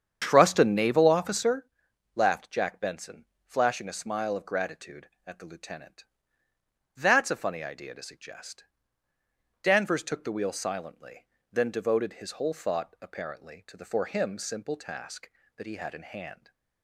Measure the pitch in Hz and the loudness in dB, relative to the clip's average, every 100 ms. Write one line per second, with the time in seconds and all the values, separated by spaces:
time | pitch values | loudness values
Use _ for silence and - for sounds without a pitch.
0 | _ _ - 139 180 - 117 104 113 135 | _ _ 6 8 10 8 4 4 2 6
1 | 160 165 180 202 233 262 _ _ _ _ | 6 6 0 -2 0 -2 _ _ _ _
2 | _ 113 104 85 - - 92 - 101 85 | _ 2 2 2 -4 -4 -4 -2 -6 -6
3 | - 80 _ _ _ 131 123 - 98 - | -14 -18 _ _ _ 2 2 2 -8 -10
4 | 110 107 110 101 - 95 92 - - 73 | -6 -4 -2 -4 -2 -2 -2 -8 -16 -18
5 | - _ - 90 - 82 - 82 - - | -20 _ -18 -16 -16 -16 -14 -14 -14 -20
6 | _ _ _ _ _ _ _ _ _ - | _ _ _ _ _ _ _ _ _ 0
7 | 170 254 - 135 101 85 73 71 67 65 | 4 4 4 -2 -2 -4 -10 -10 -14 -14
8 | - - - 50 - - _ _ _ _ | -16 -16 -18 -16 -18 -20 _ _ _ _
9 | _ _ _ _ _ _ 185 202 190 160 | _ _ _ _ _ _ 2 2 4 -2
10 | - 147 123 107 98 - 95 95 80 - | -2 -8 -4 -2 -2 -2 -6 -6 -10 -16
11 | 64 - _ _ _ 113 120 110 110 113 | -20 -20 _ _ _ 0 0 0 2 2
12 | 113 - 101 - 147 160 95 85 78 _ | 2 -6 -14 -6 -6 -4 -2 -2 -4 _
13 | - - 82 69 80 76 - - - 113 | -16 -10 -10 -10 -16 -20 -20 -20 -4 -2
14 | 92 208 127 101 - 110 107 151 - - | 0 -2 -2 -4 -8 -8 -6 -8 -8 -12
15 | - - - _ _ - 107 101 82 80 | -12 -16 -18 _ _ -14 -12 -8 -8 -10
16 | - 104 85 - _ _ _ _ | -14 -12 -12 -14 _ _ _ _